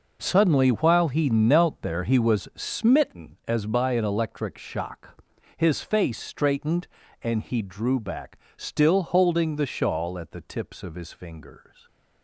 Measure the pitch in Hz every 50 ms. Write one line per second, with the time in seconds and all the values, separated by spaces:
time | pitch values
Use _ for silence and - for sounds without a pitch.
0 | _ _ _ _ - - - 185 214 185 151 135 135 131 117 - - 165 170 175
1 | 175 151 123 160 160 135 113 110 110 117 139 165 175 165 - _ - 92 82 87
2 | 87 85 131 127 113 113 110 101 - - _ - - - - - - 226 254 302
3 | 285 - _ 87 80 - 76 _ _ - 117 113 98 107 110 123 127 131 127 117
4 | 107 104 101 107 113 110 _ - 120 98 - - - - - - - - - _
5 | - - - - _ _ _ _ _ _ _ _ 160 165 143 - - _ - 214
6 | 196 139 110 - - - - - 147 143 143 139 - 147 170 175 170 _ _ _
7 | - _ _ _ - 117 117 110 - - 127 117 104 95 90 95 110 123 131 127
8 | 107 98 80 73 67 - - _ _ _ _ - - - _ - 151 156 180 196
9 | 170 - - 185 185 175 160 170 165 160 151 147 147 - - - 135 104 82 80
10 | 85 87 92 90 82 - - 87 - _ - - 107 _ - - - 87 78 90
11 | 85 - - _ 90 85 82 80 71 69 65 - _ - _ - _ _ _ _
12 | _ _ _ _